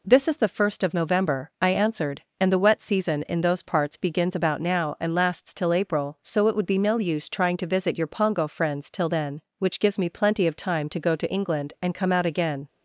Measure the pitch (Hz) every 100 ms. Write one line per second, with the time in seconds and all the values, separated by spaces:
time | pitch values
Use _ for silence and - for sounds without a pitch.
0 | 190 262 - 294 202 - 208 - 175 175
1 | 165 180 185 135 135 _ 185 190 214 -
2 | 147 139 _ _ 185 185 208 220 - 196
3 | 180 147 - 170 175 180 - 156 147 -
4 | 180 170 175 175 160 147 175 180 156 -
5 | 165 165 180 175 - - 170 175 196 151
6 | 143 - - 214 208 214 190 190 202 233
7 | 180 151 - - 180 180 165 190 185 160
8 | 156 - 214 180 151 - 160 143 - -
9 | 165 165 147 147 _ _ 190 - 208 196
10 | 175 - 208 214 170 156 190 165 151 170
11 | 170 160 - 190 196 151 143 - 180 -
12 | 185 180 175 156 165 139 143 _